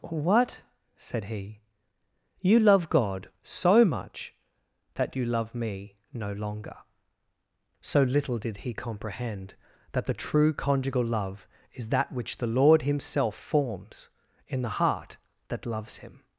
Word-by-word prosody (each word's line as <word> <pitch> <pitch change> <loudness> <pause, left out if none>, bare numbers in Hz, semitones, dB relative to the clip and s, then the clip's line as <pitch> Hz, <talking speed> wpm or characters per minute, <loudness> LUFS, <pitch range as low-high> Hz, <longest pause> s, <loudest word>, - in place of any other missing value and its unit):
"What," 185 +10 +1 0.3
said 115 -4 -5
he, 105 0 -8 0.8
"you 210 +5 +6
love 195 -6 +6
God 100 - +1
so 200 +7 +6
much, 160 - -2 0.6
that - - -3
you 125 - 0
love 115 -1 -2
me 100 -4 -6 0.2
no 110 -4 -5
longer." 105 +1 -7 1.0
So 145 - +4
little 130 -2 +1
did 110 -2 -6
he 125 - -5
comprehend 110 -3 -7 0.4
that - - -2
the - - 0
true 150 +1 +2
conjugal 135 -3 0
love 105 -4 -4 0.2
is 115 -3 -8
that - - +1
which 125 -2 -2
the 120 - -2
Lord 140 +7 +6
Himself 140 -6 +1
forms 115 - -3 0.4
in 130 - -3
the 115 -4 -3
heart - - 0 0.3
that - - -6
loves 110 -2 -4
Him. - - -18
120 Hz, 135 wpm, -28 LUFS, 105-145 Hz, 1.0 s, you